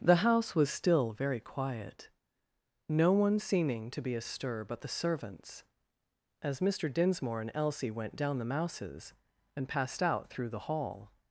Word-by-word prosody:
The 175 Hz, +2 st, +8 dB
house 230 Hz, -3 st, +4 dB
was 150 Hz, -3 st, +5 dB
still 145 Hz, -11 st, +3 dB
very 135 Hz, +2 st, -1 dB
quiet, 125 Hz, -4 st, -6 dB, 0.8 s
no 160 Hz, +4 st, +6 dB
one 205 Hz, +1 st, +5 dB
seeming 150 Hz, -, 0 dB
to -, -, -5 dB
be 125 Hz, -2 st, -2 dB
astir 115 Hz, 0 st, -4 dB
but 120 Hz, +3 st, -8 dB
the -, -, -7 dB
servants, 135 Hz, -, -4 dB, 0.8 s
as 140 Hz, -2 st, -3 dB
Mister 190 Hz, -4 st, +1 dB
Dinsmore 145 Hz, -7 st, +1 dB
and 110 Hz, +1 st, -5 dB
Elsie 150 Hz, -5 st, -1 dB
went 110 Hz, -1 st, -6 dB
down 145 Hz, -2 st, -1 dB
the 120 Hz, +1 st, -3 dB
mouses 165 Hz, +4 st, -5 dB, 0.4 s
and 135 Hz, -1 st, -4 dB
passed 135 Hz, +2 st, -2 dB
out 175 Hz, -2 st, +1 dB
through 125 Hz, -2 st, -4 dB
the 110 Hz, -2 st, -8 dB
hall. 135 Hz, -10 st, -4 dB
140 Hz, 160 wpm, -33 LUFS, 115-170 Hz, 0.8 s, The